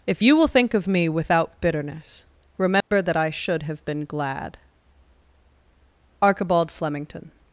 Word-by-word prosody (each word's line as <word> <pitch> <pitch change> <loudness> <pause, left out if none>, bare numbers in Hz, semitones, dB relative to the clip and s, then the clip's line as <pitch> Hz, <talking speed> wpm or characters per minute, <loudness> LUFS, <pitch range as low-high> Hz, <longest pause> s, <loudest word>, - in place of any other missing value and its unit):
If 200 - -1
you 275 +7 +7
will 320 -1 +6
think 245 -4 +3
of 200 -4 0
me 175 -4 +2
without 165 +1 0
bitterness, 155 -2 -5 0.3
remember 195 +2 +2
that 170 -3 -1
I 160 0 +1
should 160 0 -3
have 150 0 -9
been 150 0 -6
glad. 145 -2 -7 1.7
"ARCHIBALD 185 -4 +2
FLEMINGTON." 150 -2 -8
165 Hz, 135 wpm, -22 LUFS, 155-195 Hz, 1.7 s, you